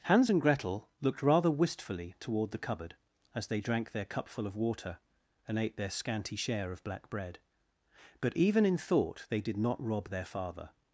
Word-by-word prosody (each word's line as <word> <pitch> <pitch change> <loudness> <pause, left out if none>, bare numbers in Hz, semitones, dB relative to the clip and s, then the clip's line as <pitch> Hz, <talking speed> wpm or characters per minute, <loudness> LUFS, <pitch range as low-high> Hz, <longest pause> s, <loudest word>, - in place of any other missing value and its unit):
Hans 225 +6 +7
and 185 -5 +6
Gretel 135 -10 +2
looked 135 0 +1
rather 160 +4 +7
wistfully 100 - -1
toward 110 -2 -2
the - - -5
cupboard 85 +2 -6 0.4
as - - -3
they 110 - -1
drank 115 +1 -1
their 105 -4 -4
cupful 110 +1 -5
of 100 - -9
water 105 -6 -2 0.5
and 110 0 -1
ate 110 0 -1
their 100 -2 -3
scanty 105 0 -3
share 100 -4 -1
of 90 - -11
black 100 -3 -8
bread; 95 -5 -7 0.8
but 125 - 0
even 210 +5 +6
in 180 -3 +4
thought 160 - +1
they 110 -2 0
did 110 -2 -4
not 120 +6 0
rob 105 -2 -2
their 95 -1 -4
father. 90 -3 -7
110 Hz, 185 wpm, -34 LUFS, 100-140 Hz, 0.8 s, Hans